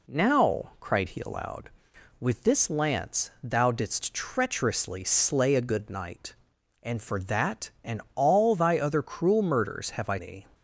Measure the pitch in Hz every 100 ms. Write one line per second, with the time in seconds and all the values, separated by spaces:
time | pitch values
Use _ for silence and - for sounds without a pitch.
0 | - 131 214 285 160 82 - - - 101
1 | 92 - - 50 - - - - _ -
2 | - _ 120 117 220 269 - 151 151 110
3 | - - - _ 120 117 123 117 107 -
4 | - - - - 254 - 120 - - 95
5 | 98 - - 143 127 135 123 107 107 95
6 | 87 - - - _ _ _ _ 117 117
7 | - 101 95 107 160 220 - _ - 110
8 | - - 143 190 233 196 170 170 143 151
9 | - - 170 214 190 131 104 - - -
10 | 107 98 90 92 - _